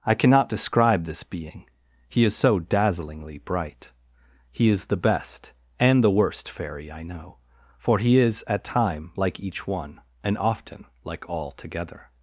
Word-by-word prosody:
I 110 -3 +3
cannot 130 +4 +5
describe 110 -3 +2
this 80 -1 -6
being, 80 -3 -11 0.4
he 120 - +4
is 105 -1 +1
so 105 -2 +3
dazzlingly 80 -6 -2
bright. 85 -7 -7 0.6
He 115 - +3
is 100 -2 +1
the 100 - -1
best 85 - -2 0.3
and 130 0 +6
the 105 - +6
worst 105 +2 0
fairy 75 0 -10
I 80 +1 -12
know, 85 -1 -13 0.4
for - - +1
he 120 +3 +4
is 115 -4 +2
at 100 - -2
time 90 -9 -2
like 95 -2 -2
each 95 -2 -8
one, 85 -7 -6 0.2
and 100 +1 -1
often 110 -1 -4 0.2
like - - -10
all - - -6
together. - - -11
95 Hz, 160 wpm, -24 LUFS, 80-110 Hz, 0.6 s, and